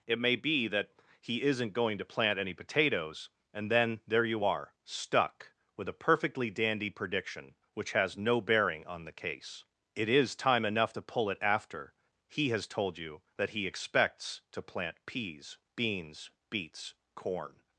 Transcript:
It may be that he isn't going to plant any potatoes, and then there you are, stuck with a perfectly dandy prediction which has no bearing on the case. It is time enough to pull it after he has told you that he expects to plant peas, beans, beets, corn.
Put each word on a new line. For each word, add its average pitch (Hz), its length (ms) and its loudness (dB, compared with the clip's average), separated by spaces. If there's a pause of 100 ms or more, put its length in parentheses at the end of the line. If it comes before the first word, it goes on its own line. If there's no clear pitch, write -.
It 117 120 0
may 123 160 4
be 135 320 0
that 101 220 -2 (320)
he 117 220 -4
isn't 123 300 0
going 110 260 2
to 95 60 -6
plant 104 340 2
any 95 140 -2
potatoes, 101 760 0 (240)
and 104 160 -4
then 117 380 4
there 113 180 4
you 110 200 0
are, 80 300 0 (120)
stuck - 680 0 (240)
with 95 120 -4
a - 120 -8
perfectly 143 500 2
dandy 107 400 0
prediction 90 680 -4 (180)
which - 180 -6
has 95 260 2
no 117 240 2
bearing 95 440 2
on 85 200 -10
the 78 60 -12
case. - 520 -10 (320)
It 107 140 0
is 131 260 4
time 120 300 4
enough 107 280 2
to 107 80 -8
pull 107 300 -2
it 92 100 -4
after 101 520 -2 (360)
he 151 220 0
has 107 160 0
told 92 320 -2
you 78 220 -10 (160)
that 101 140 0
he 104 160 -4
expects - 720 0 (120)
to 95 100 -8
plant 87 340 -6 (100)
peas, 82 500 -8 (200)
beans, 95 540 -6 (200)
beets, - 440 -8 (200)
corn. 85 420 -6 (220)